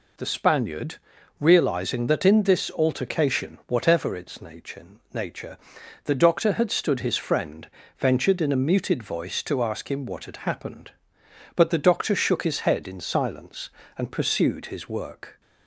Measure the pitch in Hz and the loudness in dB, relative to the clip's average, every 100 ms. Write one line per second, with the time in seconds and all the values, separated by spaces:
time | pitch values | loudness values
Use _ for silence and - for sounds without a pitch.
0 | _ _ 123 - 175 147 104 78 151 - | _ _ -6 0 2 4 0 -2 -6 -8
1 | _ - _ _ 147 175 131 90 95 120 | _ -20 _ _ 6 6 6 0 -2 -2
2 | 120 151 190 214 190 180 - - 160 - | 0 4 6 6 4 2 0 0 0 0
3 | 127 - 147 - - - _ 120 - 170 | -4 0 0 0 -6 -14 _ 0 4 2
4 | 127 92 - - 87 82 - - 85 107 | 2 -6 -10 -16 -14 -14 -14 -16 -18 -20
5 | _ 120 95 - 82 82 - - - - | _ -6 -6 -8 -14 -16 -20 -20 -20 -10
6 | - 135 170 - 220 175 226 - - 127 | -4 4 4 4 0 0 0 -2 -2 -2
7 | 120 - - 143 82 80 - - - _ | -2 -4 -2 -2 -2 -10 -16 -20 -20 _
8 | 135 127 196 180 147 135 139 190 - 143 | 2 4 2 2 2 2 2 2 2 -2
9 | 113 85 87 - - 131 117 104 - 139 | -2 -6 -4 -6 -2 -2 0 -4 -4 -4
10 | 123 87 - - - 151 117 110 - _ | -4 -8 -10 -6 -4 -4 -8 -12 -18 _
11 | _ _ _ - - - 165 160 180 170 | _ _ _ -20 -8 2 4 6 4 2
12 | - 202 - 175 170 - - 104 92 95 | 0 0 0 0 0 0 0 0 -2 -8
13 | - 151 123 76 - - - - - - | -2 0 0 -4 -14 -14 -16 -16 -16 -8
14 | 123 - 139 - 147 80 - 92 - 107 | -6 -2 -2 2 0 0 -8 -12 -6 -6
15 | 76 - - - _ _ | -6 -12 -20 -20 _ _